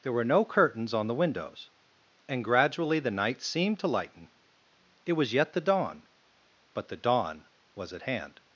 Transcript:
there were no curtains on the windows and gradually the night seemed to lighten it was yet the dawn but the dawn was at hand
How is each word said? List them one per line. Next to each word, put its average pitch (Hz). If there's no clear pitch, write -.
there 131
were 120
no 156
curtains 117
on 107
the 117
windows 123
and 127
gradually 147
the 131
night 104
seemed 190
to -
lighten 87
it 170
was 143
yet 139
the 180
dawn 156
but 110
the 98
dawn 85
was 90
at 87
hand 104